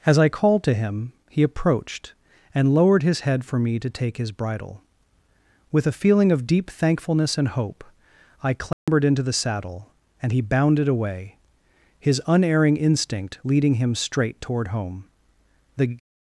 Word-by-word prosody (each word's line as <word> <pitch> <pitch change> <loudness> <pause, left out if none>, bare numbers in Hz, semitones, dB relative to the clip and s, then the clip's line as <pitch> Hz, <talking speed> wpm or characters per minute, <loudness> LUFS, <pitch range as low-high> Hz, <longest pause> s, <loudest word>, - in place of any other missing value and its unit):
As 155 -2 +6
I 155 -1 +6
called 210 +4 +2
to 140 - +2
him, 110 +2 -5 0.2
he 150 - 0
approached, 150 - -1 0.4
and 135 0 +3
lowered 185 +2 +5
his 170 -2 +1
head 130 -3 -1
for 130 -1 -3
me 115 -1 -1
to 130 - -5
take 120 -3 -5
his 115 -3 -5
bridle. 105 -2 -8 0.9
With 155 0 +2
a 155 - +2
feeling 200 - +4
of 135 -7 0
deep 180 +7 0
thankfulness 160 -2 0
and 140 -4 +1
hope, 110 -5 -6 0.6
I 135 -1 0
clambered 155 +4 -1
into 140 -1 +3
the 130 -1 -3
saddle, 100 -4 -4 0.3
and 125 -3 -2
he 130 +1 +1
bounded 145 +6 +2
away, 100 -7 -3 0.6
his 145 0 0
unerring 155 -3 +4
instinct 115 -11 -1
leading 140 +1 +2
him 120 -1 -1
straight 120 +2 -2
toward 120 -4 -4
home. 95 -2 -7 0.7
The 120 -3 -1
135 Hz, 160 wpm, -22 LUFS, 115-155 Hz, 0.9 s, As